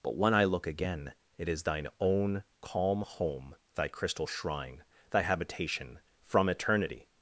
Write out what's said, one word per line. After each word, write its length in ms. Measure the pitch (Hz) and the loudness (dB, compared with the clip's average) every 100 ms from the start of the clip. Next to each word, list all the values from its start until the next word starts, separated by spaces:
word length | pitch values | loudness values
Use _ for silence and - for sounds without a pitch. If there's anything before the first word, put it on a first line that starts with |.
But 120 | 67 | -4
when 180 | 64 107 | 2 4
I 120 | 107 | 6
look 200 | 98 87 85 | 6 4 -2
again, 460 | 78 90 85 69 - _ - | -2 -2 -2 -8 -14 _ -6
It 100 | 85 | -2
is 140 | 80 | -2
thine 240 | 82 76 73 _ | -2 -2 -6 _
own 440 | 95 98 101 98 - _ | 2 4 2 -2 -6 _
calm 400 | - - 95 101 | -6 0 2 0
home, 560 | 104 - 85 67 67 - _ - | -4 -4 -4 -4 -12 -20 _ -4
thy 120 | 73 | -4
crystal 380 | - 95 - 76 | -4 -6 -2 -4
shrine, 580 | - 87 76 64 67 - _ _ | -4 -4 -4 -6 -12 -20 _ _
Thy 120 | 104 | 0
habitation 800 | 87 90 87 - 85 - 65 - _ _ | 2 0 -2 -4 -4 -4 -10 -16 _ _
from 240 | - 104 95 | 2 4 4
eternity! 600 | 90 - 107 90 58 - _ | 2 2 2 0 -6 -16 _